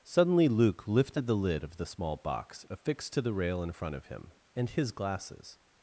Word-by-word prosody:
Suddenly 175 -2 +6
Luke 110 -4 +3
lifted 130 +4 +2
the 115 - +3
lid 95 -7 0
of 80 +3 -12
the 85 - -5
small 80 0 -5
box - - -7
affixed 150 -2 -4
to 145 - +2
the 120 -3 -1
rail 90 -2 -1
in 85 0 -5
front 80 -4 -7
of 70 - -11
him - - -14 0.2
and 125 -1 -1
his 125 -2 -1
glasses. 100 -1 -7
100 Hz, 205 wpm, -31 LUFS, 85-125 Hz, 0.2 s, Suddenly